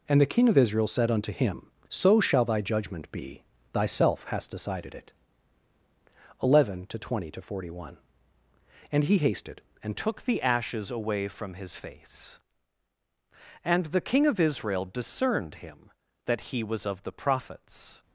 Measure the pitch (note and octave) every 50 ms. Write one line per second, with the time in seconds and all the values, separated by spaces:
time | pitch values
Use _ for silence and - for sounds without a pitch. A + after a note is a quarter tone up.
0 | _ - D3 C#3+ C#3+ C#3 - A#3 B3 A#3+ F#3 C#3+ B2+ G#2 G#2+ A2 A2 G#2 - -
1 | A#2 A2+ A#2 G#2+ - - G2 - C3+ G#2 E2 - - _ _ _ _ _ - -
2 | - F#3 G#3+ A3+ - - - B2+ A#2 A2 A2 G#2+ G2 - A2 G#2+ G#2 - G2 E2
3 | D2+ _ - - C2+ C2+ C2+ - _ _ _ _ _ _ - A2 G#2+ G#2+ - -
4 | F3 C3+ E2 - - - - F#2+ - - - F#2 - G#2 F#2+ F2+ E2 D2+ - -
5 | _ - _ _ _ _ _ _ _ _ _ _ _ _ _ _ _ _ _ _
6 | _ _ _ _ - - - _ - B2+ C#3 D3+ C#3 G#2+ F#2 F2+ F#2 - - A2
7 | - - B2+ G#2+ F2+ D#2 - F#2+ - - G#2 F#2+ F#2 E2+ E2+ F2+ E2+ - - -
8 | _ _ _ _ _ _ _ _ _ _ _ _ _ _ _ - - _ - D3
9 | D3 D3+ G#3 F3 D3 B2+ G2 - - - C#2+ - _ _ _ _ - G#2+ G2+ -
10 | - G#3+ A3 - - - A#3 - - B2+ B2 A#2+ A2+ - - A2 G2+ G2+ B2+ A#2
11 | G#2+ A2 G#2 G2+ G2 G2 - - A2 F#2+ F2+ F#2 G2 F2+ - - - E2+ - -
12 | - - - - - - - _ _ _ _ _ _ _ _ _ _ _ _ _
13 | _ _ _ _ _ _ _ - - - - - _ D#3+ E3+ F3+ E3+ D3+ D#3 F#3
14 | - - - C#4 D4 D4+ A3+ F3+ E3 D#3 C#3 - - G#2+ G2 F#2 F#2+ F#2 - B2+
15 | A#2+ - - - C4 C4 A3+ C#3 F2+ D#2+ - - - D#2 D2 D2 E2 - _ _
16 | _ _ _ _ _ - A#2+ - - - - B2 A2 G2+ A2 G#2 - G#2 G2 F#2
17 | _ F#2+ - - - C#3+ C3+ C3 - - D#2 - _ _ - - - - - -
18 | _ _